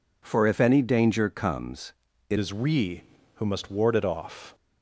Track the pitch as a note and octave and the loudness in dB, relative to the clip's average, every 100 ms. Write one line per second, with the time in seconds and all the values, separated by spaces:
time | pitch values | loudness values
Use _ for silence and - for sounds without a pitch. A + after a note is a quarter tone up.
0 | _ _ - A#2+ G#2+ G#2 A#2+ C#3 A#2+ A#2+ | _ _ -4 2 2 4 4 4 4 4
1 | A#2 A2 G#2 - G2 C2 B1 C2+ - _ | 4 2 -2 -2 -4 -4 -8 -12 -16 _
2 | _ _ _ G#2 F#2 G2+ C#3 D#3 F#2 E2+ | _ _ _ -4 -4 -4 -2 0 -2 -6
3 | _ _ _ _ G#2+ G2 - G2+ A2+ A2+ | _ _ _ _ -4 -4 -6 0 2 2
4 | F#2+ E2 E2 - - _ _ _ | 0 -4 -8 -16 -20 _ _ _